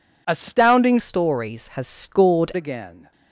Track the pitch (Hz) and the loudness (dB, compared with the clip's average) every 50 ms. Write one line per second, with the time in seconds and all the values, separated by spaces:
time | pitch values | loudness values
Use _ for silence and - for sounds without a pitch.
0 | _ _ _ _ _ - 170 - - - - 254 233 240 247 247 247 254 247 233 | _ _ _ _ _ -6 -6 -6 -6 -4 0 4 4 6 6 4 4 4 2 2
1 | - - - 185 170 165 143 120 113 107 113 113 - - - 135 127 - - - | 0 -2 -2 -2 -2 0 -2 -4 -6 -8 -10 -14 -16 -12 -10 -10 -8 -6 -4 -4
2 | - - _ 196 190 185 175 165 165 165 - 185 156 147 131 117 104 90 85 90 | -4 -2 _ 2 4 4 4 2 0 -2 -4 -8 -8 -8 -10 -10 -12 -16 -20 -20
3 | 78 _ _ _ _ _ | -20 _ _ _ _ _